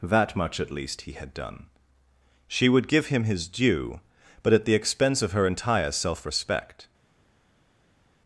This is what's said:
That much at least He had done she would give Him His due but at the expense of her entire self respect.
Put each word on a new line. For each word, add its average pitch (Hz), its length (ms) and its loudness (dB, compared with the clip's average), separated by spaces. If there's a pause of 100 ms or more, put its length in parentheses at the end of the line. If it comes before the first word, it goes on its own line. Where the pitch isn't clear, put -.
That 104 320 2
much 85 240 -2
at 73 120 -4
least 71 300 -8
He 71 120 -14
had 67 200 -14
done 53 320 -12 (840)
she - 200 0
would 127 220 4
give 156 180 2
Him 123 180 0
His 92 220 -2
due 90 520 0 (440)
but 110 100 6
at 107 100 4
the 110 100 2
expense 135 480 0
of 98 120 -4
her 101 120 2
entire 92 460 0
self - 340 -4
respect. - 640 -6 (1400)